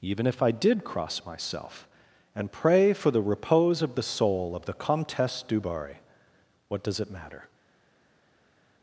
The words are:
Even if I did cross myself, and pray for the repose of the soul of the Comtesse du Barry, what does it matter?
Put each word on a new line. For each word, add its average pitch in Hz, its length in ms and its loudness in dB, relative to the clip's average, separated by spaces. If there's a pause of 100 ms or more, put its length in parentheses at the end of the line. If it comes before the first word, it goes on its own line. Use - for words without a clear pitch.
Even 101 240 -2
if 127 160 0
I 123 100 4
did 190 320 2
cross - 420 -6
myself, - 640 -12 (480)
and 104 160 -4
pray 190 420 6
for 156 180 2
the 117 100 4
repose 165 600 2
of 135 140 -2
the 123 80 -2
soul 92 520 0
of 87 100 -8
the 117 80 -6
Comtesse - 680 -2
du 107 180 0
Barry, 80 400 -6 (720)
what 101 140 -4
does 104 180 -2
it 104 100 -6
matter? 82 380 -14 (1300)